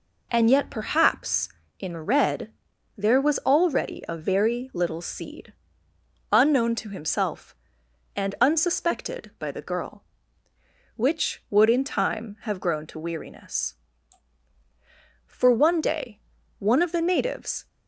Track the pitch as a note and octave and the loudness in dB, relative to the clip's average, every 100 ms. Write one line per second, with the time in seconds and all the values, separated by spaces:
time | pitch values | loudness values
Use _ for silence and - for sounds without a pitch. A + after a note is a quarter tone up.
0 | _ _ _ A#3 A3+ C4+ - - G#3+ D#4 | _ _ _ 2 4 4 2 -8 -2 2
1 | D#4 - - - - _ _ _ F#3 E3+ | 2 0 -6 -6 -6 _ _ _ -8 -6
2 | D#3+ C#4 E3+ C#3+ G#3+ _ _ _ _ - | 0 2 2 0 -8 _ _ _ _ -2
3 | G#3 C4 C#4+ C#4+ - D4 F4 F3+ D3+ - | 2 4 2 0 2 4 4 0 -2 -8
4 | - E3 D#3+ F#3+ A3 A#3+ E3 F3 E3+ D#3+ | -6 -4 0 2 2 0 -6 -4 -2 -4
5 | - - E3 - - _ _ _ _ _ | -8 -10 -10 -10 -16 _ _ _ _ _
6 | _ _ _ G#3+ C#4+ C#4 A#3 A3+ G#3+ F#3+ | _ _ _ 2 4 2 0 -2 -6 -8
7 | D#3 - F#3 - - _ _ _ _ _ | -4 -2 -2 -4 -16 _ _ _ _ _
8 | _ - G3 - C4+ D#4+ F4+ - F4 E4+ | _ -4 -4 2 2 2 -2 -2 -4 -4
9 | - - - _ D3+ C#3+ - F3+ C#3+ G3+ | -6 -10 -12 _ -8 -8 -6 -6 -6 -12
10 | _ _ _ _ _ _ _ _ _ - | _ _ _ _ _ _ _ _ _ -2
11 | A#3+ E4 - - _ G#3 G#3+ B3 C4+ - | 0 0 -6 -8 _ 4 6 4 0 -2
12 | F3 - - G#3 A#3 G3 F3+ D#3 D#3 D#3+ | -2 -4 -10 -10 -6 -2 -2 -2 -6 -8
13 | E3 E3 A2 - - - - _ _ _ | -6 -6 -8 -14 -10 -8 -8 _ _ _
14 | _ _ _ _ _ _ _ _ _ _ | _ _ _ _ _ _ _ _ _ _
15 | _ _ _ _ B3+ A#3 D4+ F4 D#3 - | _ _ _ _ 4 6 4 2 -2 -4
16 | - - _ _ _ _ G3+ C4 E4+ E4+ | -8 -14 _ _ _ _ 0 2 2 0
17 | E4+ F4 B2+ - - - - _ | 0 0 -2 -6 -8 -12 -14 _